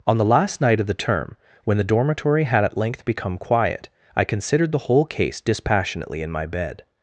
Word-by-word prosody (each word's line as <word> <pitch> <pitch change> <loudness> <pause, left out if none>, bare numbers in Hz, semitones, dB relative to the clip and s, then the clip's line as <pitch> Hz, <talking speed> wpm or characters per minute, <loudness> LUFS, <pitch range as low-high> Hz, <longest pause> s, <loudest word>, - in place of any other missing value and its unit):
On 110 +2 +4
the 110 - +3
last 180 - +3
night 115 -6 +4
of 105 - -1
the 100 - -1
term, - - -2 0.3
when 105 - +1
the 105 - +2
dormitory 150 +8 +2
had 115 -6 +3
at 105 - -1
length 110 +5 -3
become 100 -5 -3
quiet, 115 +3 0 0.3
I - - +3
considered 150 +10 0
the 150 -2 -2
whole 140 +5 +5
case - - -3
dispassionately 80 - -1
in 80 - -6
my 80 0 -4
bed. 90 +2 -7
110 Hz, 205 wpm, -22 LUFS, 100-140 Hz, 0.3 s, whole